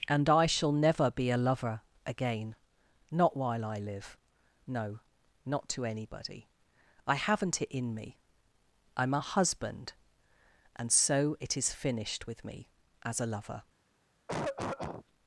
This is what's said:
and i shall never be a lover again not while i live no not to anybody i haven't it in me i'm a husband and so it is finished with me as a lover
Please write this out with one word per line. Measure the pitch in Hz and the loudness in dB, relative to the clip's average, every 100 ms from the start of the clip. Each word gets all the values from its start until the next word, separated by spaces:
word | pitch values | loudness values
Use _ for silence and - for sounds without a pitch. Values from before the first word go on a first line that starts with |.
| - | 2
and | 147 147 | 4 6
i | 156 | 6
shall | 165 - 156 | 6 2 2
never | 147 156 160 131 | 4 4 4 2
be | - 123 | 2 0
a | 123 | 2
lover | 123 131 120 110 _ _ | 2 0 -2 -6 _ _
again | - 120 123 113 110 107 _ _ _ _ _ | -12 -4 -2 -2 -6 -10 _ _ _ _ _
not | 160 170 135 | 2 4 4
while | 127 117 | -2 0
i | 110 107 | -2 -4
live | 104 98 - - _ _ _ _ - | -6 -8 -10 -20 _ _ _ _ -6
no | 123 107 104 _ _ _ _ | -4 -4 -8 _ _ _ _
not | 127 143 - | -4 -4 -4
to | - | -4
anybody | 120 110 110 - - 98 _ _ _ _ _ _ | -2 -4 -8 -12 -12 -14 _ _ _ _ _ _
i | - | -2
haven't | 139 - 214 185 - | 0 2 2 2 0
it | 143 | -2
in | 131 123 | -2 -4
me | 110 117 - _ _ _ _ _ _ _ - | -6 -10 -16 _ _ _ _ _ _ _ -2
i'm | 127 | 0
a | 143 | 0
husband | - - 185 - 107 104 113 - _ _ _ _ _ _ _ | 2 2 2 0 -6 -8 -14 -18 _ _ _ _ _ _ _
and | - 117 | -8 2
so | - - 139 147 - | 4 6 4 2 -2
it | - | -4
is | 139 - | -2 -2
finished | - 139 117 107 - - | -2 -2 -2 -4 -8 -8
with | 113 | -10
me | 110 98 - _ _ _ | -12 -14 -18 _ _ _
as | 117 113 | -6 -2
a | 117 | -2
lover | 104 - 113 - _ _ _ _ _ - - - - - - - - - _ | -4 -6 -12 -14 _ _ _ _ _ -6 -4 -4 -4 -6 -6 -6 -8 -16 _